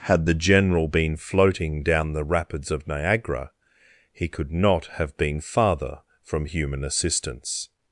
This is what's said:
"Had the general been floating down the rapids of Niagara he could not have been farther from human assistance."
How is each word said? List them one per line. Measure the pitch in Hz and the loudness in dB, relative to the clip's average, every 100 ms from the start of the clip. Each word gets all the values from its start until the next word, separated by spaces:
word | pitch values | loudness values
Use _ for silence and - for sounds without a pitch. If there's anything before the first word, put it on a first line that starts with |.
"Had | - 90 | 4 2
the | 80 | 4
general | 80 85 98 98 85 80 | 2 4 4 6 2 2
been | 82 80 78 | 2 0 -2
floating | - 95 95 92 80 76 | -2 4 4 4 -4 -2
down | 76 80 78 | 0 0 0
the | 76 | -4
rapids | 76 85 80 80 - | 0 -2 -2 -10 -4
of | 76 78 | -6 -4
Niagara | 73 82 113 98 64 65 _ _ _ _ _ _ | -4 0 -2 -2 -6 -8 _ _ _ _ _ _
he | - 85 | -8 -6
could | - 71 | -4 -4
not | 82 101 87 - | 2 4 2 -2
have | - 76 - | -6 -6 0
been | 76 76 | -2 -2
farther | - - 110 78 65 73 _ _ | -2 2 2 0 -6 -14 _ _
from | - 80 | -6 -4
human | 73 80 71 69 | -2 -4 -4 -4
assistance." | 69 - 85 - - 60 - - - _ _ | -4 -2 -2 -2 -6 -10 -10 -10 -12 _ _